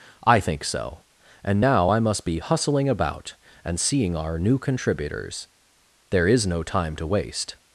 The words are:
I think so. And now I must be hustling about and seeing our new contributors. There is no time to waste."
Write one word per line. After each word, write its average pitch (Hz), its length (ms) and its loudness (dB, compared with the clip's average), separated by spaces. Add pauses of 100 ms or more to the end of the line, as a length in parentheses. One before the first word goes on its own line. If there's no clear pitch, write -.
(240)
I 113 140 6
think 80 240 -2
so. - 400 -8 (400)
And 101 180 0
now 107 320 4
I 107 100 4
must 110 260 0
be 82 140 -2
hustling 143 520 0
about 85 460 -4 (280)
and 85 160 -4
seeing 101 360 0
our 80 240 -4
new 117 180 2
contributors. - 920 -4 (640)
There 87 180 4
is 110 200 4
no 85 160 -2
time 80 340 -2
to 80 100 -6
waste." 80 480 -4 (180)